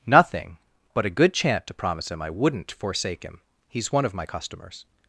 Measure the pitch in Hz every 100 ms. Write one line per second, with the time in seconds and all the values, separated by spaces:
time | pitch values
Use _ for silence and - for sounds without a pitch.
0 | - 147 175 82 71 82 _ _ _ -
1 | 107 87 175 - 160 101 - - 92 82
2 | - 82 78 85 147 120 - - 101 95
3 | 98 87 85 82 _ _ _ 120 107 143
4 | 131 92 80 85 - 85 95 - - _